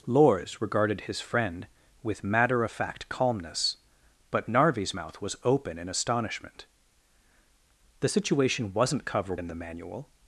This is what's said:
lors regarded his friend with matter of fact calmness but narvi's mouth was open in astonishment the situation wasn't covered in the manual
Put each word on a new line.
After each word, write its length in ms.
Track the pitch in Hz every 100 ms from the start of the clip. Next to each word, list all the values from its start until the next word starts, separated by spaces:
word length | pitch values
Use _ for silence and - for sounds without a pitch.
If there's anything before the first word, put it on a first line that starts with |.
| -
lors 540 | 123 151 92 - -
regarded 400 | 107 107 104 101
his 200 | - 98
friend 460 | - 120 107 90 - _ _ _
with 220 | 113 98
matter 400 | 101 113 120 123
of 80 | 110
fact 400 | - 90 - -
calmness 680 | - 127 110 82 80 - - _ _ _ _ _
but 160 | 113 107
narvi's 480 | 117 160 113 92
mouth 280 | 92 80 -
was 160 | 98 -
open 360 | 123 139 92 80
in 100 | 90
astonishment 800 | 87 - 120 113 - - - - _ _ _ _ _ _ _ _ _ _ _ _ _
the 80 | 139
situation 680 | 214 - 143 131 - 104
wasn't 320 | 98 127 127 -
covered 340 | 110 92 90
in 100 | 87
the 60 |
manual 560 | 82 85 82 87 101 147 _